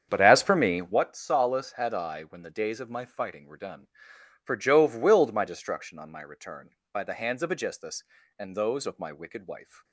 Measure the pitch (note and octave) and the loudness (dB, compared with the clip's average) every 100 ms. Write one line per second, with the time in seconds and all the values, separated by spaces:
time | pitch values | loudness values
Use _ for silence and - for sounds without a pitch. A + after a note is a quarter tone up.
0 | _ F#2+ G2 C3+ - F#3 G#2+ F2 F2 A2+ | _ 6 8 8 6 4 4 0 0 -2
1 | E3 - - D3+ B2 C3 C3 - A#2+ G#2 | -2 -8 -2 0 2 -2 -6 -6 -4 -4
2 | E2 D#2 E2 F2+ E2+ D#2+ G#2+ A2+ A#2+ A#2+ | -6 -10 -14 -16 -12 -4 -4 -4 -10 -12
3 | B2 - A2+ D#2+ C#2+ D2+ G2 D#2 _ _ | -12 -8 -8 -8 -20 -14 -14 -14 _ _
4 | - - - _ - G#2+ C3 D3+ D3+ A2+ | -20 -20 -20 _ -8 -4 4 6 4 2
5 | D#3 G#3+ C3 G#2+ F2+ E2+ - E2+ - D#2 | 4 6 4 0 -4 -6 -8 -8 -10 -16
6 | D#2 D#2 D2 D2 F#2+ D2 C#2 _ _ G2+ | -16 -16 -18 -18 -16 -16 -18 _ _ -8
7 | F#2+ F2+ A#2 B2+ E3 F3 G#2 - D#2+ - | -8 -6 -6 -6 -6 -4 -6 -8 -14 -14
8 | _ _ _ _ G2 F#2 G#2+ C#3 G#2+ F2 | _ _ _ _ -10 -2 -2 -2 -6 -8
9 | E2 D2+ E2 - F#2 D2+ - - _ | -12 -12 -14 -14 -14 -16 -16 -20 _